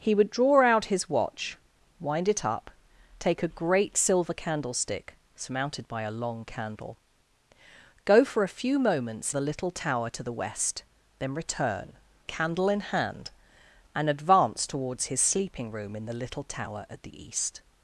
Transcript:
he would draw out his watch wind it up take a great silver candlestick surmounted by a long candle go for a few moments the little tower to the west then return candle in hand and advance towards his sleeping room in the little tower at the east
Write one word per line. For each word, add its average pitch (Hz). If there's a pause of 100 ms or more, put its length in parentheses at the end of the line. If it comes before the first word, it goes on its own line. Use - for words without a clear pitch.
he 214
would 202
draw 269
out 226
his 185
watch - (400)
wind 165
it 214
up - (480)
take 175
a 170
great 185
silver 180
candlestick 135 (200)
surmounted 131
by 113
a 110
long 117
candle 110 (1040)
go 226
for -
a 185
few 269
moments 131
the 143
little 151
tower 120
to -
the 123
west - (360)
then 135
return 135 (340)
candle 170
in 202
hand 127 (640)
and 151
advance 147
towards 131
his 131
sleeping 180
room 104
in 107
the 117
little 127
tower 104
at -
the -
east - (220)